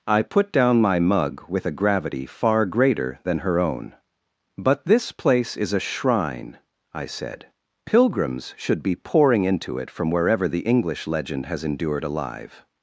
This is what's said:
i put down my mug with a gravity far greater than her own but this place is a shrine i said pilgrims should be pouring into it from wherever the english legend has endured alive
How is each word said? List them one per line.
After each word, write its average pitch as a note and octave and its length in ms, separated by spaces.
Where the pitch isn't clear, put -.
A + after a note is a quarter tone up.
i A2 160
put G3 280
down B2 300
my G2 180
mug F2 480
with F#2 180
a F2 60
gravity D#2 540
far A2 400
greater F2+ 580
than E2+ 160
her F2 200
own B1+ 360
but B2 280
this A3 260
place B2 460
is G2 160
a G2 60
shrine D2 760
i D2+ 120
said - 420
pilgrims G#2+ 720
should F2+ 240
be F#2 140
pouring C3+ 500
into F2 320
it C2 140
from D#2+ 200
wherever F#2 360
the E2 140
english G#2+ 460
legend D#2 400
has D#2 180
endured D2 380
alive C2 600